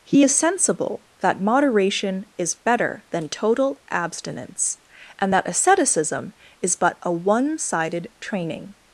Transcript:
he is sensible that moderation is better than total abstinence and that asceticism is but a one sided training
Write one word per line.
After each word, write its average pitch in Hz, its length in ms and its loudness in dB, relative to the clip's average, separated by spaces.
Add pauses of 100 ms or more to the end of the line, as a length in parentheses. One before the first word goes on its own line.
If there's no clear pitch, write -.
he 277 200 6
is 269 140 6
sensible - 720 -2 (140)
that 180 200 0
moderation 202 840 2 (120)
is 175 180 -4
better 220 560 0
than 160 180 -4
total 269 600 0
abstinence - 880 -6 (400)
and 190 160 0
that 185 140 2
asceticism 175 880 0 (280)
is 180 140 0
but - 280 0
a 180 80 0
one 214 460 0
sided 170 640 -4
training 180 560 -8 (200)